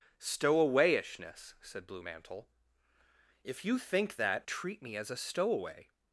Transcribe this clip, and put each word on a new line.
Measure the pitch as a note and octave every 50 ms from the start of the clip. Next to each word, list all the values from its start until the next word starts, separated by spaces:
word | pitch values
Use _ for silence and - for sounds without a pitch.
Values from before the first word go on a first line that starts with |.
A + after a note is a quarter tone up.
| _ _ _ _
'Stowawayishness,' | - - - - - C#3+ D#3 D#3+ D#3+ C#3+ B2+ C3 D#3 F3+ D3+ G#2+ - - - - F2 E2 - - - - - _
said | - - - G2+ F2+
Blue | - G2 F2+
Mantle. | F2 F2 E2 D#2+ - - F#2 G2+ A2+ _ _ _ _ _ _ _ _ _ _ _ _ _ _ _ _ _ _ _
'If | _ - B2+ - -
you | G3 B3+ B3+
think | - - - F#3 G#3 F#3+ -
that | - A2 G2 F#2+ - -
treat | - - - - F3+ G#3 -
me | - A#2+ G#2+
as | G#2 G#2+ -
a | B2
stowaway?' | - - - - F3 F#3 A3+ G#3+ - F3+ D#3 D#3+ D3+ - _ _ _ _ _